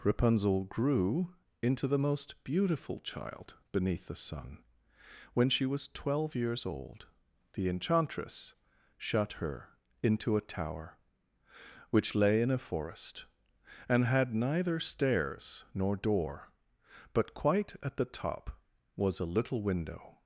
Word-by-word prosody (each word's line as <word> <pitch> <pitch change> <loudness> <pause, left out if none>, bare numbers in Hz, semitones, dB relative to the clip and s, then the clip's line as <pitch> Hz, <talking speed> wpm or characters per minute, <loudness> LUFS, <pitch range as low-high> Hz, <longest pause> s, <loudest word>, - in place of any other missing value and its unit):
Rapunzel 105 -3 +4
grew 130 - +1 0.3
into 125 +2 +2
the 140 +1 +3
most 145 0 -1
beautiful 170 +1 0
child - - -9 0.2
beneath 95 -3 -1
the - - -7
sun. - - -4 0.7
When 120 +1 +6
she 135 +1 +4
was 140 +2 -1
twelve 150 +2 -2
years 120 -1 -1
old, 65 -1 -8 0.5
the 95 -1 -1
enchantress 150 - 0 0.4
shut 105 -2 0
her 70 -5 -7 0.2
into 110 -1 +3
a 105 0 -3
tower, 80 -4 -6 0.9
which 110 - +4
lay 105 +2 +6
in 120 - +3
a 130 - +3
forest, 80 - -5 0.6
and 125 0 +5
had 130 -1 +3
neither 165 +9 +1
stairs 135 -5 0
nor 95 +1 0
door, 105 +1 -1 0.6
but - - +1
quite 195 +8 +2
at 140 -1 -5
the 130 - +2
top 125 - -6 0.4
was 95 -3 +1
a 90 - -1
little 110 +7 0
window. 90 -6 -4
120 Hz, 125 wpm, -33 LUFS, 100-140 Hz, 0.9 s, When